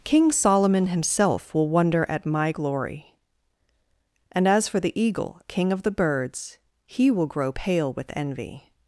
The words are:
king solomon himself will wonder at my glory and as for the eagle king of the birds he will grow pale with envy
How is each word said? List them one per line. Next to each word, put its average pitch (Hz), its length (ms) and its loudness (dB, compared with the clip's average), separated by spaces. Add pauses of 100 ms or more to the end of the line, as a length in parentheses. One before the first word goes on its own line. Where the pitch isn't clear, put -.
king 311 280 4
solomon 196 560 4
himself 175 640 0
will 156 160 0
wonder 165 400 2
at 156 160 -6
my 156 260 -2
glory 143 680 -6 (1160)
and 185 160 2
as 208 220 2
for 202 100 -2
the - 160 -2
eagle - 540 -4
king 185 240 0
of 196 120 -4
the 214 60 0
birds 143 680 -4 (260)
he 262 260 2
will 185 160 2
grow 139 260 -4
pale 156 420 -2
with - 240 -10
envy 139 580 -10 (140)